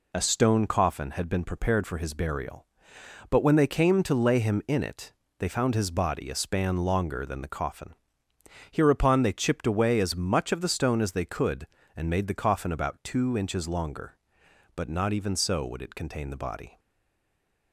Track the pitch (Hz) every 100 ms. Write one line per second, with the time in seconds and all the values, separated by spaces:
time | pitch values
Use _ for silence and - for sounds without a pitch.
0 | _ 92 - - 113 110 107 - 92 -
1 | 71 - 85 92 87 90 - 110 - 85
2 | 80 76 82 71 64 - _ _ _ -
3 | - - - 127 143 151 139 - 170 190
4 | 185 131 120 123 110 104 - 139 62 -
5 | - _ _ _ 92 - 127 113 95 87
6 | 87 73 65 65 - 95 95 90 90 92
7 | 85 64 69 67 69 - 73 - - -
8 | _ _ _ _ - - - - 151 139
9 | 139 131 120 - - 151 123 101 113 120
10 | 90 85 90 123 - 170 175 - 131 117
11 | 104 92 85 - 120 67 - _ _ -
12 | 82 87 101 95 110 98 92 78 71 -
13 | - 127 127 117 98 95 82 85 80 67
14 | - _ _ _ _ _ _ - 82 82
15 | 101 104 101 92 - 87 64 62 58 -
16 | 78 80 69 69 65 53 57 _ _ _
17 | _ _ _ _ _ _ _